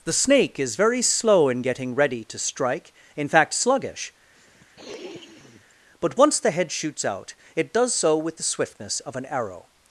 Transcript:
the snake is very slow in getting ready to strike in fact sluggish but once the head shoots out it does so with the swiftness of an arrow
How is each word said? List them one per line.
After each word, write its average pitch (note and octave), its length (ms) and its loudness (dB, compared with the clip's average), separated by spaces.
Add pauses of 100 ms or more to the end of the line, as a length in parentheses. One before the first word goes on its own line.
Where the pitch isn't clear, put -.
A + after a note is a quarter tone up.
the D#3+ 100 -4
snake B3+ 460 2
is B2+ 160 -2
very A#3 280 2
slow G3 440 4
in B2+ 140 0
getting B2+ 320 -4
ready B2+ 300 0
to - 160 -14
strike - 520 -4 (240)
in D3 140 -4
fact D#3 240 4
sluggish G#3 640 -2 (1800)
but D#3+ 160 -2
once C#4+ 240 6
the A3+ 100 2
head E3 220 -2
shoots - 320 -6
out G#2 300 -6 (200)
it D#3 180 -2
does A#3+ 220 2
so D#3 220 2
with D#3+ 220 -6
the - 160 -4
swiftness - 500 -6
of C#3 160 -10
an B2+ 80 -8
arrow A2 420 -6 (240)